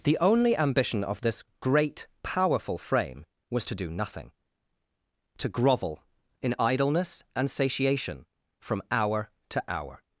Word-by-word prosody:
The 155 0 +4
only 235 +6 +5
ambition 130 -8 +2
of 100 +1 -4
this 115 -1 +1 0.2
great 150 +3 +2 0.2
powerful 185 0 +1
frame 65 - -1 0.3
was 120 -2 0
to - - -2
do 95 -4 -5
nothing, 85 - -6 1.1
to - - 0
grovel 125 - +1 0.4
in 125 -1 0
idleness 140 +9 +2
and 135 +1 +1
satiation 135 - +1 0.3
from 105 -3 -3
hour 110 -1 +1 0.2
to - - -1
hour. - - -6
130 Hz, 130 wpm, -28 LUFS, 110-145 Hz, 1.1 s, only